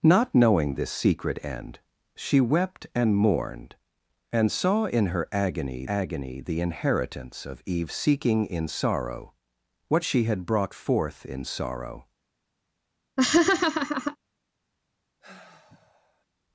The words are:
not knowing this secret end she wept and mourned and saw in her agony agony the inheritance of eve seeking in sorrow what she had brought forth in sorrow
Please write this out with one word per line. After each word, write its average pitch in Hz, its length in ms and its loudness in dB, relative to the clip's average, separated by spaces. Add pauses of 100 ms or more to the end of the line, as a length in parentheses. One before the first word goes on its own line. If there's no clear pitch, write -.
not 160 300 6
knowing 92 420 6
this 69 160 -4
secret 78 520 0
end 60 360 -8 (360)
she - 260 2
wept 156 540 -2
and 113 200 2
mourned 62 600 0 (580)
and 110 180 2
saw 208 340 0
in 110 220 2
her 85 240 -2
agony 73 560 -2
agony 76 540 -4
the 80 220 -4
inheritance 82 840 -4
of 69 200 -12
eve 85 260 -2
seeking 117 560 2
in 80 220 -2
sorrow 62 640 -4 (560)
what 170 140 2
she 120 220 2
had 101 220 -2
brought 104 260 0
forth 90 520 -2
in 67 200 -6
sorrow 60 600 -6 (4000)